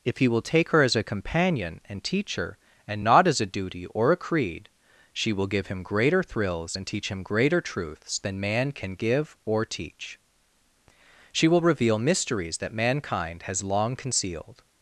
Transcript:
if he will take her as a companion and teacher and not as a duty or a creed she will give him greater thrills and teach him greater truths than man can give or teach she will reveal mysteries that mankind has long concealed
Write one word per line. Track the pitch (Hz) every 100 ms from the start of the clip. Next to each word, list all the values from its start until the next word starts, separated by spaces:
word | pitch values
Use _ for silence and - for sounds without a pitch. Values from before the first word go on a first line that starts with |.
if | - -
he | 127
will | 117
take | - 160 165
her | 160
as | 131
a | 113
companion | - 104 - 160 185 143 87 - -
and | 101
teacher | - 190 202 - 85 - _ _ -
and | 104
not | 107 139 185
as | 135
a | 101
duty | 101 92 90 90
or | 107 123
a | 175
creed | - 165 104 82 - _ _ _ _
she | - 117
will | 95 98
give | 101 95
him | 95
greater | 90 101 131 185
thrills | - 117 98 85 82
and | 98 95
teach | 104 -
him | 95
greater | 90 104 143 175
truths | - - 80 76 - -
than | 104 98
man | 98 110 139
can | - 95
give | 92 113 131 151 -
or | - 110 110
teach | - 80 _ - - _ _ _ _ _ _ _ _ _ - - -
she | 160
will | 175
reveal | 170 147 113 107
mysteries | 127 190 - 110 82 -
that | -
mankind | 110 117 143 - 101 82 85
has | - 95
long | 98 98 110 127
concealed | 131 - 95 80 - - _ _